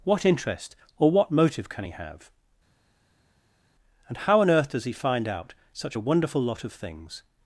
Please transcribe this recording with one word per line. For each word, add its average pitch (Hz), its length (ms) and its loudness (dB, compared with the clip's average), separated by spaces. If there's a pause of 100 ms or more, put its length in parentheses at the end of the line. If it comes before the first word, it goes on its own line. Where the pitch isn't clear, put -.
What 196 220 0
interest 139 500 0 (220)
or 156 140 6
what 196 180 2
motive 160 400 0
can - 140 -10
he 87 80 -8
have? 78 420 -14 (1800)
And 127 100 -10
how 208 220 4
on 190 100 4
earth 156 200 4
does 117 140 -4
he 120 80 -6
find 123 360 -2
out 87 260 -10 (180)
such - 240 -10
a 113 60 -4
wonderful 147 420 0
lot 120 220 -4
of 117 80 -10
things?" 80 500 -14 (240)